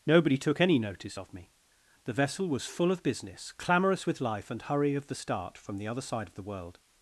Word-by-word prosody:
Nobody 160 -3 +7
took 145 +3 0
any 175 -4 +7
notice 100 -1 -7
of 95 -1 -12
me. 90 -3 -16 0.5
The - - -4
vessel 140 +7 +1
was 135 -7 -2
full 175 +1 +1
of 185 -1 -2
business, 115 - -4
clamorous 180 +1 +3
with 165 -2 -1
life 110 -6 -3
and 115 -3 -7
hurry 145 0 +1
of 140 0 -4
the - - -5
start - - -5
from 100 -2 -9
the 105 +2 -7
other 120 +4 -4
side 115 -4 -5
of - - -25
the 100 - -11
world. 95 -3 -10
135 Hz, 230 wpm, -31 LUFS, 105-160 Hz, 0.5 s, Nobody